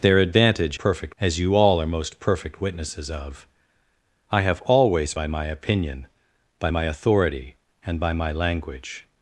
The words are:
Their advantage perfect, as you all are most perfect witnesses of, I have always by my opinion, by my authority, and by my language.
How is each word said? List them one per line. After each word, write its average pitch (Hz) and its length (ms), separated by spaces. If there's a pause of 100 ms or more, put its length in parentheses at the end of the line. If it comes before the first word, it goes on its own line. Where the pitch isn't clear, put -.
Their 95 160
advantage 92 600
perfect, - 440
as 85 180
you 92 160
all 101 240
are 78 80
most 80 320
perfect - 400
witnesses 82 520
of, 71 360 (840)
I 98 100
have 95 220
always 104 500
by 78 120
my 78 220
opinion, 76 600 (520)
by 85 100
my 82 180
authority, 78 680 (320)
and 87 140
by 85 100
my 82 220
language. 80 760 (160)